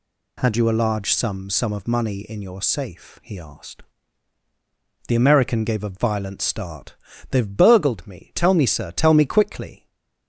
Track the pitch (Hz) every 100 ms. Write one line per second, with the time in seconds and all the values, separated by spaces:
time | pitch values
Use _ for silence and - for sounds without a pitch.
0 | _ _ _ - 123 107 113 113 113 110
1 | 101 - 113 95 98 - 113 104 117 120
2 | 110 98 - 107 95 95 - - 127 87
3 | - - - 98 78 71 - - - _
4 | _ _ _ _ _ _ _ _ _ _
5 | - 117 127 147 123 117 110 107 101 92
6 | 113 104 98 98 - - 87 78 - -
7 | - - - 131 104 98 190 233 151 110
8 | - 90 - - 175 185 131 - 95 -
9 | 160 156 147 - 208 - 98 - _ _
10 | _ _